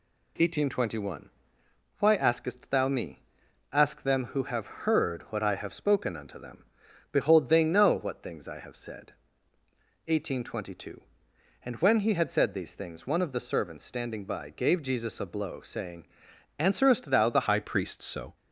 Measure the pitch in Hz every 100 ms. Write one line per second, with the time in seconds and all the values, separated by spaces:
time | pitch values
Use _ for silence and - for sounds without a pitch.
0 | _ _ _ - 165 156 143 - 113 113
1 | 101 87 - _ _ _ _ _ _ _
2 | 208 214 131 120 127 - - 135 135 135
3 | 82 - _ _ _ _ _ 143 147 -
4 | 135 135 120 139 123 120 104 - - 214
5 | 92 85 - 107 104 98 101 - - 202
6 | 107 78 71 - 64 - _ _ _ -
7 | _ 143 143 160 131 165 160 185 196 101
8 | 101 - 95 80 71 76 73 - - 62
9 | - _ _ _ _ _ _ _ _ _
10 | - 160 - 131 117 110 101 90 - -
11 | _ _ _ _ _ _ 123 117 185 226
12 | 202 170 165 - 117 95 82 - 92 82
13 | - 170 165 127 - 135 92 80 - 123
14 | 120 110 98 92 76 - 127 175 131 127
15 | 113 - 95 101 98 73 - 113 90 87
16 | - _ - - _ - 170 - 269 233
17 | - 127 113 127 - 107 - 101 87 -
18 | - - 62 - _